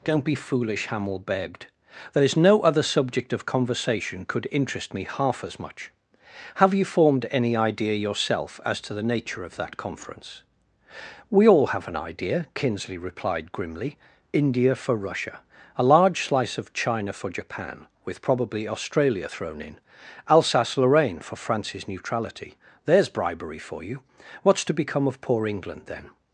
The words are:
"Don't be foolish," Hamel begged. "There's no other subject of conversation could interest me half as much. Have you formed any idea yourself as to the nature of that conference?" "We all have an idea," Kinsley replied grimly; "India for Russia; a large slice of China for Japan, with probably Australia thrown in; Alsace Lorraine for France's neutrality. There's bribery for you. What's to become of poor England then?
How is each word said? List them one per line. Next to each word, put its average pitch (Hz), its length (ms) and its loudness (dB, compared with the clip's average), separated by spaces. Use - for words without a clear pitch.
"Don't 151 220 0
be 156 80 0
foolish," 117 540 -2
Hamel 101 320 -4
begged. 92 480 -6
"There's 139 220 4
no 190 280 8
other 156 180 6
subject - 520 0
of 113 120 -6
conversation 120 800 -2
could - 260 -4
interest - 440 -4
me 95 80 -4
half - 400 -2
as 95 160 -12
much. - 320 -14
Have 190 180 4
you 196 120 2
formed 147 440 4
any 120 260 0
idea 110 380 0
yourself 101 720 -2
as 107 160 -2
to - 140 -10
the 104 80 -4
nature 113 400 -4
of 85 140 -12
that - 200 -8
conference?" - 640 -12
"We 208 180 8
all 160 200 8
have - 200 -4
an 87 80 -8
idea," 90 600 -4
Kinsley 98 420 -2
replied 87 540 -6
grimly; 90 480 -8
"India 131 400 4
for 127 220 -2
Russia; - 460 -8
a 127 80 0
large 165 400 6
slice 127 340 -2
of - 160 -10
China 107 400 -2
for - 160 -8
Japan, - 560 -10
with - 200 -10
probably 113 440 -2
Australia 107 600 -2
thrown 78 320 -8
in; 76 200 -14
Alsace 147 480 4
Lorraine 127 420 4
for - 160 -12
France's - 500 -6
neutrality. 101 680 -8
There's 170 240 4
bribery 85 480 -4
for 78 260 -12
you. 123 180 -10
What's 196 200 4
to 165 100 -2
become 143 340 0
of 127 120 -4
poor 110 260 0
England 98 420 -6
then? - 200 -10